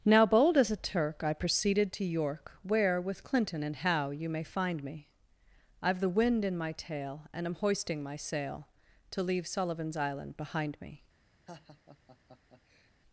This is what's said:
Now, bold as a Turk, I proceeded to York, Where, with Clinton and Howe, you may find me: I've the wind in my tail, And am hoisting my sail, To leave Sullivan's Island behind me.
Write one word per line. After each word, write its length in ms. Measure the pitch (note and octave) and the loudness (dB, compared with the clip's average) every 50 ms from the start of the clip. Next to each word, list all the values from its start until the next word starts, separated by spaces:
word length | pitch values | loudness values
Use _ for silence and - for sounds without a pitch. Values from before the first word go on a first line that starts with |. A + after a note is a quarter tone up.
| _ | _
Now, 220 | G#3 G#3+ A3 A3+ | 8 8 8 8
bold 320 | F#3+ A3 A3 C#4 E4+ D#4+ | 8 8 8 8 8 6
as 140 | D4+ A#3+ - | 6 4 4
a 60 | G#3+ | 0
Turk, 460 | - - - - F3+ D3+ D3+ D#3 - - | -6 -6 -4 -2 0 0 -2 -4 -4 -2
I 100 | D3+ D#3 | -2 -2
proceeded 600 | - - E3+ - - - G#3 G3 G3+ G#3 F#3+ - | 0 -2 -2 -2 0 2 2 2 2 2 0 -2
to 120 | - G3+ | -4 -4
York, 480 | F3 E3 E3 D#3 C#3+ D3 D#3 - - - - - | -2 0 0 0 -2 -4 -6 -12 -20 -20 -16 -4
Where, 360 | F#3 G#3 A3 G#3 F#3 F3+ F3+ | 0 0 2 2 2 2 0
with 240 | F3+ F#3+ F#3+ - - | -2 -4 -6 -8 -6
Clinton 380 | - - B3+ A3 - F3 D3+ | 0 0 0 0 0 -2 -4
and 140 | D3+ D3+ D3+ | -4 -4 -6
Howe, 340 | - D3+ F#3 E3+ D#3 C#3+ C#3 | -2 0 0 2 2 0 -2
you 200 | C#3+ D3 D#3+ E3 | -4 -6 -4 -4
may 120 | D#3+ D#3 | -4 -4
find 420 | D#3+ - - F#3+ F#3 F3+ E3+ D3+ C#3 | -4 -4 -2 -2 -2 0 -2 -4 -6
me: 220 | C#3 D#3+ D3+ D3 _ _ _ _ _ _ _ _ _ - - _ _ _ _ | -8 -12 -12 -16 _ _ _ _ _ _ _ _ _ -20 -20 _ _ _ _
I've 200 | - F3+ F#3+ F#3 | -2 -2 0 2
the 100 | G3 F#3 | 0 2
wind 340 | F3 G#3 A#3 B3 A#3+ A3+ G3+ | 2 4 4 4 2 2 0
in 140 | F#3+ F3+ | 0 -2
my 140 | E3+ D#3+ D#3+ | -2 -4 -6
tail, 560 | D#3 - - - D#3+ C#3+ C#3 C#3 C#3 D3+ D3+ - | -6 -8 -8 -6 -6 -6 -4 -6 -8 -10 -14 -12
And 140 | - E3 F3 | -8 -6 -4
am 80 | E3+ F3 | -4 -4
hoisting 480 | - - G#3 G3+ G3 - - E3 D3+ | 0 0 0 0 0 -2 -6 -4 -4
my 140 | C#3+ C#3 C#3+ | -6 -8 -8
sail, 520 | D3+ - - - D3 C#3+ C3+ C#3+ D3 D3+ _ _ _ _ _ _ _ _ - | -10 -8 -4 -4 -2 -2 -4 -6 -8 -12 _ _ _ _ _ _ _ _ -8
To 100 | - G3 | -4 -4
leave 240 | F#3 F3+ F#3 F3+ E3 | 0 0 0 -2 -2
Sullivan's 520 | - - G3+ F#3 F3 E3 E3 D#3+ D#3+ D#3 | -4 -4 -2 -2 -2 -2 -2 -4 -4 -2
Island 400 | D#3+ C#3+ C#3+ C#3 C#3+ D3 C#3 C#3+ | -2 -2 -2 -4 -6 -8 -10 -10
behind 380 | - D3+ - - D#3+ D3+ D3 C#3+ _ | -10 -10 -4 -4 -2 -2 -2 -6 _
me. 220 | - D3 D3 - _ _ _ _ _ _ _ _ _ - E3+ D#3 _ - D3 _ _ D3 C#3+ _ _ - B2+ _ _ _ B2+ _ _ _ A#2 A2 _ _ _ _ _ _ _ _ _ _ | -14 -16 -16 -18 _ _ _ _ _ _ _ _ _ -20 -20 -20 _ -20 -20 _ _ -20 -20 _ _ -20 -20 _ _ _ -20 _ _ _ -20 _ _ _ _ _ _ _ _ _ _ _